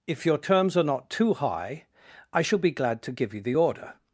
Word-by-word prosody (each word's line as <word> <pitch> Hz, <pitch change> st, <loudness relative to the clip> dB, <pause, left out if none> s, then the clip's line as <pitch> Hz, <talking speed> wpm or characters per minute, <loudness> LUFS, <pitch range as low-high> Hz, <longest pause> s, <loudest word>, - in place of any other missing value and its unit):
If 165 Hz, 0 st, -5 dB
your 155 Hz, -3 st, +3 dB
terms 190 Hz, -1 st, +3 dB
are 175 Hz, -, +5 dB
not 135 Hz, -4 st, -3 dB
too 220 Hz, -2 st, +2 dB
high, -, -, -5 dB, 0.5 s
I -, -, +3 dB
shall 210 Hz, -, +1 dB
be 180 Hz, -2 st, +2 dB
glad 115 Hz, -6 st, -2 dB
to -, -, -8 dB
give 125 Hz, -4 st, -4 dB
you 105 Hz, -, -9 dB
the 125 Hz, +4 st, -3 dB
order. 165 Hz, +1 st, 0 dB
160 Hz, 230 wpm, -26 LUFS, 125-185 Hz, 0.5 s, are